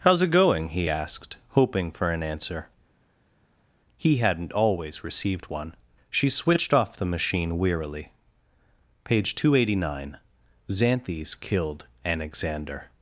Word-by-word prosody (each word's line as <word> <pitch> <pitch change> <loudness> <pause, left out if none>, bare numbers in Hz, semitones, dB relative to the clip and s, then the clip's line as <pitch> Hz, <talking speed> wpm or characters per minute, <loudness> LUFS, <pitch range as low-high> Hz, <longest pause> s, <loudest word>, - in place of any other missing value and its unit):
"How's 185 -1 +6
it 180 - +2
going?" 175 - +5
he 85 0 -2
asked, 75 -1 -4
hoping 95 - +2
for 85 0 -2
an 80 -1 -2
answer. 75 0 -5 1.3
He 155 -4 +3
hadn't 90 -8 0
always 95 -8 0
received 95 -3 0
one. 75 +2 -8 0.3
She 140 - +2
switched 165 +4 +3
off 120 -8 +3
the 100 - -4
machine 85 -1 -1
wearily. 80 -5 -3 0.9
"Page 105 -4 +1
two 150 -2 +4
eighty 115 -6 +4
nine. 70 -6 -5 0.5
Xanthes 100 -7 +1
killed 80 -6 -3 0.2
Anaxander." 75 -3 -4
90 Hz, 125 wpm, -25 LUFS, 80-120 Hz, 1.3 s, How's